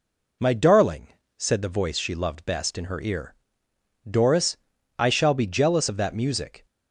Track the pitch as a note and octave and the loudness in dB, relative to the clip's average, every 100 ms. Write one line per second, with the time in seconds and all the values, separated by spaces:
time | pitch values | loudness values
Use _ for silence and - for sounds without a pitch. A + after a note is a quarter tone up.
0 | _ _ _ _ B2+ A#2 D#3 G#3+ C#3 D2+ | _ _ _ _ -2 2 6 6 6 -2
1 | D#2 _ _ _ - A2 G2 G2 F2 - | -14 _ _ _ -2 -2 -2 -2 -2 -2
2 | - E2+ F2 D2+ - E2 - - F2 F2+ | -6 -4 -4 -4 -6 -6 -6 -8 -8 -6
3 | G#2+ F2+ C#2 _ _ _ _ _ _ _ | -4 -6 -8 _ _ _ _ _ _ _
4 | A2 A2 A#2+ E3 - - _ _ _ - | -2 2 4 4 0 -8 _ _ _ -2
5 | B2 - D3+ C3+ G#2 F2+ D3 E3+ - G2+ | 0 2 2 2 -2 0 2 2 -2 -4
6 | G2 G#2+ C3 A2+ C#2 - _ _ _ | -4 -4 -4 -4 -8 -14 _ _ _